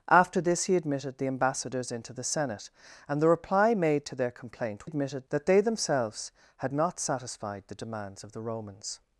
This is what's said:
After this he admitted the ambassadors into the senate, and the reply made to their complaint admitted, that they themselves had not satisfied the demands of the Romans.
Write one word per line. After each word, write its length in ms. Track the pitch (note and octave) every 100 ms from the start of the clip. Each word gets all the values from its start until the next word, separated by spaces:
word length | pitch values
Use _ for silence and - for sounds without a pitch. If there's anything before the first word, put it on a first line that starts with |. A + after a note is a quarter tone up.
| -
After 320 | E3+ F3+ F#3+
this 240 | E3+ F3
he 100 | -
admitted 420 | F3+ D#3 C#3 C3+ C3+
the 100 | C3+
ambassadors 640 | C3 C3 C3+ B2+ B2+ B2
into 200 | A#2+ A2
the 120 | A#2+
senate, 460 | B2 D#3+ C#3 G#2 - _ - - -
and 140 | D3
the 80 | D#3+
reply 440 | E3 - G3 A3
made 320 | A3 E3 D3 -
to 80 |
their 160 | C3 B2
complaint 580 | - A#2+ - A#2 G#2
admitted, 420 | - D3+ C#3 C#3 -
that 160 | D3 -
they 160 | F#3+
themselves 720 | G#3+ A3+ - C#3 A2 - - _ _ _
had 160 | C3
not 280 | C#3+ E3+ -
satisfied 640 | - C3 B2 - G#2+ G2+ -
the 80 |
demands 480 | G2+ A2+ A2 G2+ G2
of 100 | G#2
the 80 | A2+
Romans. 600 | A2+ A2+ G#2 G2+ - - _